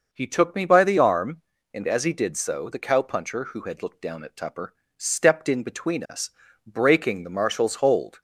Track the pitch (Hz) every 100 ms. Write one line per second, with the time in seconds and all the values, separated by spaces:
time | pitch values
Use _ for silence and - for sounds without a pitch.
0 | _ - 127 - 170 190 180 180 190 196
1 | 120 87 107 165 _ _ _ - 101 120
2 | 147 - 98 78 - 71 87 - - 135
3 | 131 101 82 117 131 110 95 82 90 _
4 | 85 82 76 - 80 - 92 _ _ _
5 | - - 165 156 - 127 120 - 165 165
6 | - - - _ _ _ - 110 131 156
7 | 135 95 87 92 110 - 113 - 139 110
8 | 60 -